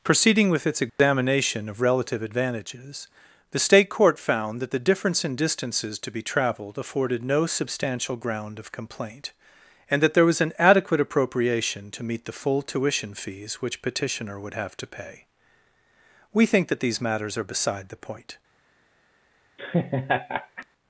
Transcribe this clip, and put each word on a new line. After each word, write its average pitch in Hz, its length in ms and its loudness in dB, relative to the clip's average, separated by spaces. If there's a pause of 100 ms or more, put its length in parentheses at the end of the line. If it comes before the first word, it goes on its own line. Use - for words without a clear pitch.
Proceeding 208 460 4
with 165 160 0
its 151 160 -2
examination 131 880 2
of 101 100 -10
relative 123 440 0
advantages, 123 840 -6 (440)
the 143 80 -2
state 196 300 8
court 180 280 6
found 110 420 -2
that 123 120 -4
the 135 80 -2
difference 180 440 0
in 139 120 -4
distances 120 640 -4
to - 100 -10
be 110 140 -8
traveled 117 560 -2
afforded 127 440 -2
no 143 220 2
substantial 135 720 -4
ground 107 420 -6
of 110 140 -14
complaint, 113 600 -12 (600)
and 143 100 4
that 156 140 4
there 170 100 8
was 170 160 4
an 160 160 2
adequate 185 440 6
appropriation 120 920 0
to - 120 -10
meet 113 220 -6
the 113 60 -8
full 139 320 -2
tuition 127 500 -2
fees 101 420 -10
which - 280 -8
petitioner 117 560 -6
would 101 160 -10
have 101 220 -6
to - 100 -12
pay. - 380 -16 (1080)
We 220 140 6
think 185 220 2
that 135 100 0
these 113 220 -2
matters 107 360 -2
are 113 60 -4
beside 98 460 -4
the - 80 -16
point. - 400 -16 (2500)